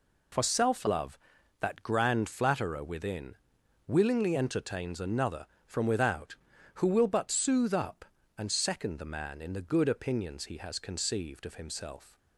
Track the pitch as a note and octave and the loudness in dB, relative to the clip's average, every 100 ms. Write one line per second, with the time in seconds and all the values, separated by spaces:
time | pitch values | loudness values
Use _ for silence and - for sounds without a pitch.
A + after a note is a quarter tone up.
0 | _ _ _ - - - B3 A#3+ G#2+ F2 | _ _ _ 0 2 4 4 4 2 0
1 | C#2+ - _ _ _ _ G2+ - - A2+ | -2 -10 _ _ _ _ -6 -6 0 4
2 | A#2+ A#2 G#2+ - B2+ C#3 F#2 D2+ D2 E2 | 4 4 0 2 2 2 -2 -4 -6 -4
3 | G2+ F2+ C2 - _ _ _ _ - D3+ | -4 -4 -8 -16 _ _ _ _ 0 4
4 | A3 A#3+ G3+ D#3+ B2+ G2+ - F#2 F2 F2 | 4 4 2 2 0 -2 -4 -6 -4 -4
5 | F#2 A#2 B2+ D2+ - _ _ - A2+ A2+ | -2 0 0 -4 -12 _ _ -2 2 4
6 | B2+ D#2 D2+ - _ - - - F#3 G#3 | 2 0 -10 -20 _ -20 -20 0 2 4
7 | A#3 G3+ - - - C4 A#3 F#3 F2+ - | 4 2 0 0 2 2 2 0 -2 -8
8 | - _ _ - G#2 - - F3+ G#2+ D2+ | -20 _ _ -8 -4 0 0 -2 -4 -4
9 | D#2 D2+ D2+ C#2+ D#2+ F#2+ F2+ E3 C#3+ A2+ | -6 -6 -8 -8 -6 -6 0 2 4 2
10 | - B2 F2 C#2 - D#2+ F2+ - - F2 | 0 -2 -2 -8 -10 -10 -8 -8 -8 -4
11 | - G#2+ D#2+ C2+ F2 - D#2+ - D#2+ C2 | -2 -2 -4 -10 -12 -12 -10 -8 -10 -12
12 | - _ _ | -18 _ _